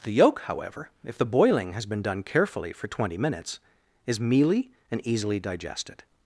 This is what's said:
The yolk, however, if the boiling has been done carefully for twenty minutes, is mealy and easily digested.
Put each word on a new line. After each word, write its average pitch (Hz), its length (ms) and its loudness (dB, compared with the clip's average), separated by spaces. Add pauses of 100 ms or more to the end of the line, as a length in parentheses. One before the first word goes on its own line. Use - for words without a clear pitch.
The 110 80 -6
yolk, 185 340 6
however, 90 440 -8 (160)
if - 120 -12
the - 80 2
boiling 123 480 4
has 110 120 -8
been 104 160 -4
done 98 220 -4
carefully 98 500 -2
for - 140 -10
twenty 92 300 -4
minutes, 104 420 -4 (480)
is 117 120 -2
mealy 147 520 4 (180)
and 113 160 -4
easily 104 340 -2
digested. 90 640 -8 (220)